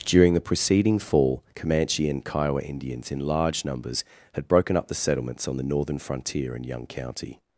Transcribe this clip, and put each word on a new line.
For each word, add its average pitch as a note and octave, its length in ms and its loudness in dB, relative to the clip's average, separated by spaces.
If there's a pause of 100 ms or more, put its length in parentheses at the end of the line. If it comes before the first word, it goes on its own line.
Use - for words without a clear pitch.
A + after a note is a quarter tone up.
During F2 300 6
the E2+ 80 2
preceding G2+ 580 2
fall, C2 440 2 (120)
Comanche D#2 540 0
and C#2 160 -4
Kiowa D2 360 -2
Indians C2 500 -8
in C#2 80 -4
large D#2 440 0
numbers B1+ 400 -6 (300)
had D2 160 -8
broken F2+ 280 6
up E2 120 2
the - 80 -6
settlements B1+ 540 -2
on C2 80 -4
the C2 60 -4
northern C#2+ 360 0
frontier C2 560 -6
in B1 100 -8
Young B1 220 -8
County. - 540 -10 (160)